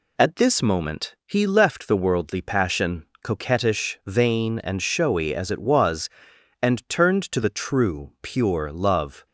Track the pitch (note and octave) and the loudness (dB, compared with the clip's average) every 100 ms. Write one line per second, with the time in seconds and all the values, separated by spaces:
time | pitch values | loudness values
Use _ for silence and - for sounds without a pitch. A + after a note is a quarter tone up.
0 | _ - C3+ - B3 - A2+ F2+ D2+ D#2 | _ 2 2 4 2 2 0 0 -2 -6
1 | - _ _ G3+ G#3 G3+ F#3+ - - G2+ | -10 _ _ 0 2 4 4 2 -2 2
2 | F#2 F2 D#2+ F#2 - G2+ F#2 - F2+ E2+ | 2 0 0 -6 -2 -2 0 0 -2 -4
3 | - _ - A2 - B2 A#2+ G#2+ - - | -10 _ -6 -6 -2 0 2 -2 -6 -10
4 | - G2+ A#2+ A2+ A2+ A2+ - F#2+ - - | -4 0 2 0 -2 -4 -4 -4 -4 0
5 | D#3+ F2+ D#2 E2+ F#2+ G2+ A2 C#3+ F#2 D#2+ | 0 0 -2 -4 -4 -4 0 2 2 0
6 | - _ - _ _ _ B2 B2 _ - | -8 _ -20 _ _ _ -2 -2 _ 2
7 | F3 F#3+ - C3 G#2+ - - C3+ A2 D2 | 2 2 -2 -2 -2 -4 -4 0 0 -2
8 | C#2+ _ - C3 A2 E2+ D2+ D#2+ G2 F2 | -12 _ -8 -2 0 0 -4 -2 0 0
9 | D2 - _ | -2 -10 _